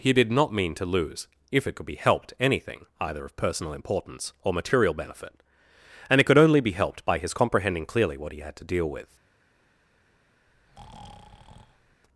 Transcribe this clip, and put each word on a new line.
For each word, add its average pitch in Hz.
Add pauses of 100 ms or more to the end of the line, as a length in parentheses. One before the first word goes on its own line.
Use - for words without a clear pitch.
He 135
did 117
not 139
mean 92
to 95
lose 87 (240)
if 135
it -
could -
be 80
helped -
anything 123 (140)
either 78
of 69
personal 85
importance -
or 98
material 87
benefit. - (680)
And 135
it 135
could -
only 156
be 113
helped 87
by 87
his 82
comprehending 98
clearly 92
what 71
he 76
had 73
to -
deal 85
with. 67 (3000)